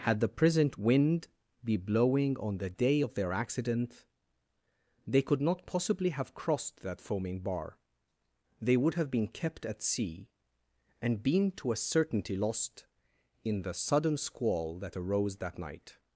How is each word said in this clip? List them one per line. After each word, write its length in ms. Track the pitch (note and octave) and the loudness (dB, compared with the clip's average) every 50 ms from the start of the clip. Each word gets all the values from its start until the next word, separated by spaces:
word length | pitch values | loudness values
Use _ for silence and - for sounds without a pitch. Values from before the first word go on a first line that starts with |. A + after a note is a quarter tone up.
Had 180 | - A#2+ A2+ G#2+ | 2 0 2 2
the 80 | A2+ | 0
present 520 | A2 - - D#3+ E3 D#3 D#3+ D3+ C#3+ - - | -2 2 2 2 4 4 4 2 2 0 0
wind 480 | G2+ A2+ B2+ C#3 C#3+ D#3 E3+ E3 - - _ _ _ _ _ _ A#2+ | 2 4 6 6 6 4 2 0 -2 -8 _ _ _ _ _ _ -2
be 140 | A#2 A2 | 0 0
blowing 580 | F#2 F#2 G2+ G#2 A2 A#2+ C3 C3 C#3 C#3 C#3 C3+ - | 0 0 2 4 4 4 4 4 2 2 0 0 -2
on 180 | - G#2+ G2+ | -2 -4 -4
the 140 | F2+ F#2+ F#2 | -4 -4 -8
day 320 | F2+ - B2+ B2+ D3 D3 | -2 0 2 2 4 2
of 160 | C#3 A#2+ - | 2 0 -2
their 160 | G#2 F#2+ F2+ | -2 -2 0
accident, 760 | F2+ G2 A#2+ - - - A#2 B2 A#2 A#2 A#2+ A#2+ - - _ _ _ _ _ _ _ _ _ _ _ _ _ _ _ _ _ _ _ _ _ - | 0 -2 -2 -2 -4 -4 -2 0 0 0 -2 -4 -6 -20 _ _ _ _ _ _ _ _ _ _ _ _ _ _ _ _ _ _ _ _ _ 2
they 140 | A#2+ C3+ | 2 2
could 200 | C3+ - D3+ C3 | 4 4 2 2
not 240 | C#3 - F3+ - - | 4 0 0 -2 -6
possibly 440 | - - F3+ - - G3+ - F#3 F3+ | -4 -4 -2 0 0 -2 0 0 -2
have 260 | C#3+ C3+ C3 - _ | 0 -2 -6 -6 _
crossed 460 | - - - D#3 C3 - - _ - | -6 -2 -2 -2 -2 -2 -12 _ -8
that 180 | - F#2 F2+ - | -8 -8 -8 -8
foaming 400 | - - G#2+ G2 F#2 F2+ F#2 F#2 | -4 -4 -2 -2 -2 -4 -4 -4
bar; 380 | F2+ A#2 A2 - D#2 E2 - _ _ _ _ _ _ _ _ _ _ _ _ _ _ _ _ _ | -4 -4 -4 -4 -4 -8 -12 _ _ _ _ _ _ _ _ _ _ _ _ _ _ _ _ _
they 140 | A2+ A#2 B2+ | 0 2 2
would 180 | B2 B2+ D#3+ D#3+ | 4 4 0 0
have 160 | E3+ D#3 C#3 | 0 -4 0
been 160 | C3 A#2 G#2+ | 0 -2 -2
kept 400 | G#2 - - - D#3+ - - - | -2 -4 -4 -6 -6 -6 -6 -8
at 160 | G#2+ G#2+ - | -8 -8 -6
sea, 460 | - - - - A2+ F2 E2 F2+ G2+ _ _ _ _ _ _ _ _ _ _ _ _ _ _ _ | -6 -4 -2 -2 -4 -4 -6 -12 -16 _ _ _ _ _ _ _ _ _ _ _ _ _ _ _
and 220 | - A#2+ A#2 G2+ G#2+ | -2 -2 -2 0 0
been 260 | C3 D#3+ F#3+ G3+ G3 | 2 2 4 2 2
to 200 | - - - B2 | -2 -2 -2 -2
a 40 | A2 | -2
certainty 600 | - - - - D#3+ D#3 - - G#2 F#2 - G2 | -2 -4 0 2 2 2 2 0 -2 0 -2 -2
lost 500 | F#2+ G#2 G#2+ A#2 - - - _ - - _ _ _ _ _ _ _ _ _ _ _ _ | 0 0 -2 -2 -4 -6 -8 _ -20 -20 _ _ _ _ _ _ _ _ _ _ _ _
in 200 | A2+ G#2+ G2 E2+ | -2 -2 -2 -2
the 100 | F#2 F2 | -4 -6
sudden 420 | - - - D3 D3+ D3+ D#3+ D3+ | -6 -2 0 0 2 2 2 0
squall 600 | C#3 - - _ - A#2+ A2+ F#2+ E2 E2 D#2+ E2 F2+ | -2 -4 -8 _ -2 0 0 2 2 -2 -4 -6 -6
that 180 | F#2+ F2 - | -8 -6 -6
arose 420 | F#2+ F2+ F#2 G2+ G2+ G2+ G2+ G2 | -6 -2 0 2 2 2 0 -2
that 200 | G2 F#2+ F2 - | -6 -8 -8 -8
night. 400 | - E2+ D2 D#2 E2+ _ - - _ _ _ _ | -8 -10 -10 -10 -14 _ -20 -20 _ _ _ _